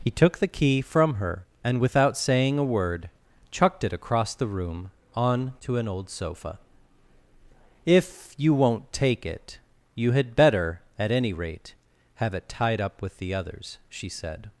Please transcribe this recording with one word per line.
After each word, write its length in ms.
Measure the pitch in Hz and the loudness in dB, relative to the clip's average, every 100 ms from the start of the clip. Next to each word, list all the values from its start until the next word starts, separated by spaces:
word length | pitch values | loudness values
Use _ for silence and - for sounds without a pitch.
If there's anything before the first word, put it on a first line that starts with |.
He 80 | - | -4
took 300 | - 170 - | 4 4 4
the 80 | 196 | -4
key 340 | - 143 135 | 2 2 2
from 340 | 131 160 160 | 0 2 2
her, 300 | 110 92 92 - _ | 2 -4 -6 -12 _
and 160 | 123 123 | -2 0
without 380 | 127 139 135 123 | 2 4 2 2
saying 400 | - 127 131 143 | 0 2 2 0
a 60 | |
word 460 | 135 110 90 85 87 _ _ _ - | 0 0 -2 -4 -10 _ _ _ -16
chucked 320 | - 190 - | 2 2 2
it 100 | 113 | -6
across 400 | 90 - 117 110 | -6 -2 0 0
the 140 | - 117 | -4 -4
room 420 | 98 87 82 92 _ _ | -4 -6 -8 -12 _ _
on 380 | - 123 123 131 - | -2 0 0 -4 -8
to 160 | - 120 | -4 -4
an 100 | 113 | -4
old 220 | 95 95 | -6 -10
sofa. 480 | - 85 80 80 - _ _ _ _ _ _ _ - - - _ _ | -8 -8 -8 -12 -12 _ _ _ _ _ _ _ -20 -20 -20 _ _
"If 480 | - 180 - - - | 4 4 4 -14 -20
you 180 | - 151 | 0 2
won't 400 | 143 127 113 - | 4 4 2 -6
take 320 | - 135 117 | 0 0 0
it, 340 | - - - - _ _ _ | -4 -10 -14 -20 _ _ _
you 200 | - 117 | -2 0
had 220 | 135 127 | 2 0
better, 460 | 117 151 104 85 82 _ - | 6 6 6 -2 -6 _ -6
at 140 | 107 | -2
any 220 | 123 120 | 0 -2
rate, 420 | 85 85 80 - - _ _ _ | -4 -6 -8 -16 -20 _ _ _
have 180 | - 113 | -4 -4
it 160 | 92 - | -4 -10
tied 320 | - 117 110 | -2 -2 0
up 200 | 98 - | -4 -6
with 160 | 98 - | -12 -8
the 180 | 92 | -6
others," 420 | 95 85 - - - _ | -6 -6 -12 -18 -20 _
she 200 | - 90 | -14 -12
said. 400 | - 82 78 104 _ | -10 -10 -12 -16 _